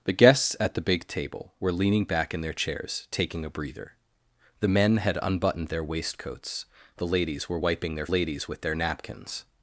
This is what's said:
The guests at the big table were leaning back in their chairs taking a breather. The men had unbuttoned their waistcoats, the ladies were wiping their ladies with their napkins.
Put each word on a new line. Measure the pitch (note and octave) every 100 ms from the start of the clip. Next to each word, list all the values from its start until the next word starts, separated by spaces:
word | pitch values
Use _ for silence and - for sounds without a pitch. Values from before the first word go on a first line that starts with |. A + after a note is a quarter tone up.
The | -
guests | F#2+ A#2+ C#3 - -
at | G2
the | -
big | E2 F2
table | - - C#2 - - _
were | F#2+
leaning | F2 G2 G#2
back | F#2+ E2 D#2+
in | F2
their | D#2+
chairs | D2+ - - - - -
taking | - F2+ E2
a | D#2+
breather. | - - - - _ _ _ _ _ _ _
The | G2+
men | G2 G#2 A2
had | G2 -
unbuttoned | F#2+ F#2+ F#2+ - D#2+
their | E2
waistcoats, | D2+ D#2+ - - - B1 - - - - - -
the | F2
ladies | F#2 D#2+ C#2+ -
were | F2
wiping | E2+ E2+ E2
their | D#2 D2+
ladies | F2+ D#2+ C#2+ -
with | D2+
their | E2
napkins. | D#2+ E2 D#2 - - - - - _